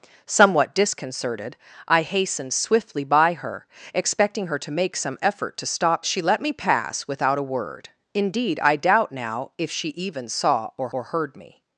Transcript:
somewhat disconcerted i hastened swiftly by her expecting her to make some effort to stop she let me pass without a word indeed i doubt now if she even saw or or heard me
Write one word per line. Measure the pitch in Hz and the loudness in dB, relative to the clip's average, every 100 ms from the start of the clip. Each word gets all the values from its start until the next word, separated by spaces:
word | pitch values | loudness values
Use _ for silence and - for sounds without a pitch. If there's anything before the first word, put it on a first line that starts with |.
| - _ | -20 _
somewhat | - - 202 160 127 | -4 6 8 8 2
disconcerted | - 202 - 131 - 127 110 107 - - - - | 2 0 0 -8 -6 -6 -6 -8 -12 -20 -20 2
i | 165 | 2
hastened | 160 196 185 - 131 | 4 -2 -2 -4 -6
swiftly | - - 220 - 147 | -6 2 2 2 -6
by | 139 151 160 | 2 6 6
her | 165 127 101 _ - - | 2 -8 -10 _ -20 -4
expecting | - - - 208 214 180 | -2 -2 0 0 0 -4
her | 147 | -4
to | - | -4
make | 151 185 - | -2 -2 -2
some | 147 131 | -6 -2
effort | 190 - 110 - | -2 -2 -8 -6
to | - | -8
stop | - 170 165 - | 0 0 0 -2
she | - | -2
let | 165 214 | 0 0
me | 294 | -2
pass | - 185 131 131 139 - | -2 2 2 0 -8 -8
without | 135 135 143 | -2 0 0
a | |
word | 139 131 87 65 - _ _ | -2 -4 -4 -10 -18 _ _
indeed | 202 202 214 240 147 | -2 -2 -2 -2 2
i | 147 151 | 2 4
doubt | 175 214 214 | 4 4 2
now | 135 117 113 135 - | -4 -6 -6 -8 -6
if | 160 | -6
she | - 170 | -4 -6
even | 170 190 147 117 | -6 -8 -8 -6
saw | - 160 123 110 - | 0 2 2 -2 -6
or | 123 | -6
or | 131 | -6
heard | 117 165 147 107 | -4 -4 -4 -8
me | 78 _ _ | -20 _ _